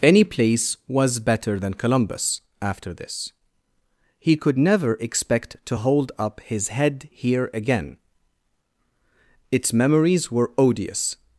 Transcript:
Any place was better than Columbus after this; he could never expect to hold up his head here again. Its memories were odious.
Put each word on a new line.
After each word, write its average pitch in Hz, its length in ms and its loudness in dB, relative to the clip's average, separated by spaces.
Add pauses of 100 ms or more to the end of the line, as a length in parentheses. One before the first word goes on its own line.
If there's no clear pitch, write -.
Any 185 200 8
place 117 540 0 (100)
was 131 320 0
better 110 400 -2
than 95 160 -4
Columbus - 680 -2 (180)
after 98 320 -6
this; - 420 -14 (840)
he 160 180 2
could 147 240 0
never 160 440 2
expect - 640 -4
to 127 100 -6
hold 131 460 0
up 107 240 -6
his 104 240 -6
head 139 460 -2
here 127 400 -2
again. 107 460 -4 (1500)
Its - 180 -2
memories 156 580 2
were 120 280 0
odious. 120 580 0 (240)